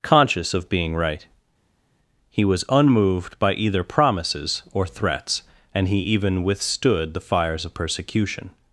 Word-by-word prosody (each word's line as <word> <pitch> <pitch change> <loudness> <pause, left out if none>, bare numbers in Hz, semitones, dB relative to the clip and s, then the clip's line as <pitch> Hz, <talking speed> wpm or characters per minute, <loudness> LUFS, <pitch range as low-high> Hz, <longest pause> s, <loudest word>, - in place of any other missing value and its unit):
Conscious 115 - +4
of 90 -1 -4
being 85 -4 -1
right, 80 -2 -3 1.0
he 105 - 0
was 95 -1 +2
unmoved 110 -10 +3
by 100 -2 +3
either 100 -3 0
promises - - +1
or 95 -1 -1
threats, - - -2 0.3
and 95 -1 +1
he 100 +1 +1
even 100 -2 0
withstood 85 -4 0
the - - -7
fires 80 -1 -1
of 85 - -14
persecution. 95 +5 -4
95 Hz, 140 wpm, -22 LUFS, 85-105 Hz, 1.0 s, Conscious